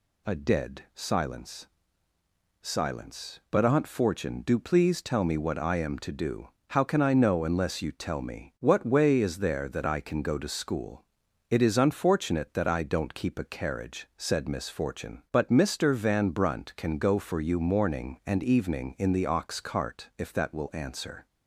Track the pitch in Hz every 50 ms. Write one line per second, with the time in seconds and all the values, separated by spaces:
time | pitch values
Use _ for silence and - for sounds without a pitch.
0 | _ _ _ _ _ 107 95 73 73 - 104 76 64 62 69 - - _ _ -
1 | - - 117 90 78 65 64 60 57 - - - - _ _ _ _ _ _ _
2 | _ _ _ _ _ _ _ _ _ _ _ _ _ - - - 80 69 64 57
3 | 52 55 - - - - - - _ _ - 104 110 117 135 151 - - - -
4 | 127 110 85 - - 67 60 62 - - 123 113 _ - 175 175 175 180 175 -
5 | - - 131 110 92 82 80 76 76 80 76 - 73 82 90 87 78 73 71 65
6 | - - 73 69 85 71 57 53 57 - _ _ _ _ - 139 135 - - 151
7 | 143 135 135 131 123 107 92 82 80 80 87 90 92 87 - - - 78 - _
8 | - - 80 71 64 62 55 55 55 - _ _ 123 156 185 208 - 120 120 143
9 | 151 147 139 127 107 92 82 98 101 85 71 67 69 67 65 82 73 78 78 73
10 | - - 78 76 73 80 76 71 73 73 - - - - 98 73 58 50 64 -
11 | _ _ _ _ _ _ _ _ _ _ 120 120 123 113 101 123 131 151 151 -
12 | - 175 196 185 - - 87 78 71 _ _ 95 85 87 85 85 82 69 - 80
13 | 78 71 - - - 90 - - 76 _ - - 90 76 65 57 58 58 - -
14 | - _ _ _ - - 98 80 67 65 71 65 - - - - 80 67 - -
15 | - 57 60 60 _ _ - 123 113 _ 120 135 190 202 - - 165 147 135 117
16 | 101 110 104 104 104 95 76 98 95 85 64 55 - - - - - 82 78 73
17 | - 98 101 104 - - 90 80 78 82 87 87 85 85 95 104 107 90 76 64
18 | 60 65 67 - _ - 98 92 - 123 127 123 95 90 78 67 64 65 - -
19 | 98 95 92 92 92 71 82 82 - - - - _ - - 92 69 60 - -
20 | - - _ - 87 - - 101 78 - - 78 73 - - 80 71 65 65 -
21 | - - - - - _ _ _ _